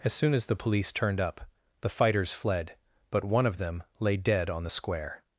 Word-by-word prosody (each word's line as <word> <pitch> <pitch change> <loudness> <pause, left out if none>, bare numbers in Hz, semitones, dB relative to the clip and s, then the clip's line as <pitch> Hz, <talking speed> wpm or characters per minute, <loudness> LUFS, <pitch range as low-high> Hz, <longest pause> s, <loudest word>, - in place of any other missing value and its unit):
As - - +4
soon 150 -1 +4
as 125 -4 +2
the 115 - +1
police 105 -2 +1
turned 100 -2 0
up, 90 -4 -3 0.4
the - - -1
fighters 105 -6 +3
fled, 90 -6 -3 0.3
but 105 - +1
one 115 +5 +2
of 100 -6 0
them 85 -3 -5 0.2
lay 100 -2 +1
dead 95 -2 +1
on 85 -1 -4
the 85 - -6
square. - - -1
100 Hz, 210 wpm, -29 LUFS, 90-110 Hz, 0.4 s, As